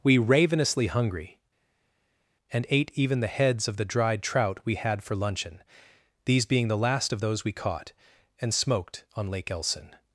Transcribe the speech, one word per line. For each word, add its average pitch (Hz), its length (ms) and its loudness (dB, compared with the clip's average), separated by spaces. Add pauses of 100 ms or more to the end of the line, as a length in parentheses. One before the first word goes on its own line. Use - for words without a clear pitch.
We 135 140 6
ravenously 139 680 4
hungry, 95 520 -2 (1120)
and 120 180 -2
ate 143 240 2
even 135 260 0
the 113 60 0
heads 127 400 0
of 104 100 -4
the 107 80 -4
dried 110 380 0
trout 104 420 -2
we 110 120 0
had 104 260 -2
for - 140 -6
luncheon, 95 460 -4 (640)
these 127 200 4
being 123 220 2
the 107 100 0
last 120 340 0
of 107 120 -4
those 110 240 -2
we 107 100 -2
caught - 400 -6 (460)
and 117 140 -2
smoked - 520 -2 (100)
on 101 140 -4
Lake 95 220 -6
Elson. 87 440 -6 (200)